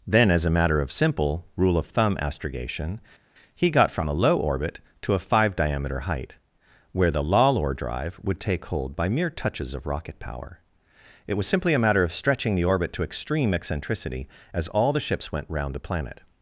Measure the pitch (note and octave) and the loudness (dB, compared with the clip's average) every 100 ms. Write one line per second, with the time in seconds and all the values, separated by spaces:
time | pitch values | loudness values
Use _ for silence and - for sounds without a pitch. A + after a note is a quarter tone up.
0 | - A2 A2 E2+ E2 E2+ E2+ D2+ C#2 - | 4 6 6 6 4 4 4 2 2 2
1 | D#3+ A2 D2 D#2+ - - F#2 E2+ D#2 - | 2 0 -2 -2 -8 2 4 2 0 0
2 | G#2+ F#2+ D2 - D2 C2 B1 - D#2 G#2 | 0 0 -4 -6 -8 -8 -8 -6 -6 -6
3 | - - _ _ _ _ F3 D3 G2+ - | -14 -20 _ _ _ _ 2 4 2 2
4 | D#2 D2+ B2 F3 D#2 C#2 D2 - _ _ | -2 2 2 2 0 -2 -4 -8 _ _
5 | - F#2+ - A2 G#2+ F#2 D2+ C#2+ C#2 C2 | -2 -2 2 2 2 2 0 0 -4 -4
6 | D2+ C#2+ - - _ _ _ _ _ - | -4 -6 -6 -16 _ _ _ _ _ 2
7 | F2 D2 D2+ G2+ C3+ B2 D2 C2 B1 B1 | 2 2 2 4 4 2 -2 -2 -6 -6
8 | D#2 - G2 F#2 - F2+ - D#2+ C2+ C#2+ | -8 -6 -4 -4 -2 -4 -2 -4 -4 -2
9 | E2+ B2 F3 - A2 - B1+ C2+ C#2+ C#2+ | -2 0 -2 -4 -6 -4 -8 -6 -6 -6
10 | - - - B1 - - _ _ _ _ | -6 -14 -12 -12 -12 -16 _ _ _ _
11 | - - - G2 G2 F#3 F3+ C#3+ A2 G2+ | -20 -20 -4 -2 2 2 2 4 4 4
12 | F2 - - C3+ A#2 F#2+ F2 F#2+ E2+ - | 2 0 0 0 0 2 2 2 0 -4
13 | D#2+ - - D#3 A#2+ F2 - D2+ - A2 | -4 -6 -4 0 0 0 -2 -6 -4 -6
14 | D2+ B1+ C2+ - - F#2 D#2+ G#2 B2 C#3+ | -4 -6 -10 -16 -6 -4 -2 0 0 0
15 | - E2 - D2+ - D#2 C#2+ C2+ - F2 | -2 -4 -4 -8 -4 -4 -4 -6 -4 -4
16 | B1+ - _ _ | -4 -12 _ _